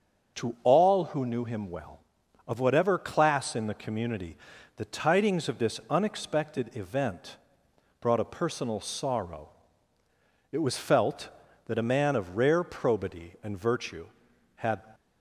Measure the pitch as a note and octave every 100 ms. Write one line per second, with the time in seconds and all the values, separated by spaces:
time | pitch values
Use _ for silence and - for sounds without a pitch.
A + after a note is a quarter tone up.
0 | _ _ _ - A#2+ - A#2+ C#3+ F#3 G3
1 | D#3+ D3 B2 A#2 A#2 A2+ G2 E2+ D2 C#2+
2 | _ _ _ _ - A2+ B2+ C3+ F#3 F3+
3 | - - D#3 C#3+ - A#2+ G#2+ G#2 - A2
4 | A#2 A2 E2+ D#2+ - - - - G#2+ -
5 | D3+ F#3 G#3 F3+ D3 A#2 A2+ - - D#3
6 | G#3 - - D3+ D3+ - A2+ A2+ F2+ C3
7 | C3 F2+ - - _ _ _ _ _ _
8 | A#2+ A2+ G2+ - E3+ - B2 G#2+ - -
9 | C#3 A#2+ F2+ D#2 D2+ _ _ _ _ _
10 | _ _ _ _ _ D3+ C#3 - - C#3+
11 | G#2+ - - - - _ - A2+ A2+ C3+
12 | D3 C3 F2 F#2+ C3+ E3 E3+ - C3+ G#2+
13 | F#2 F2 E2+ - G#2+ G2 A2+ B2 - E2
14 | E2 _ _ _ _ _ A2+ G#2 - -
15 | _ _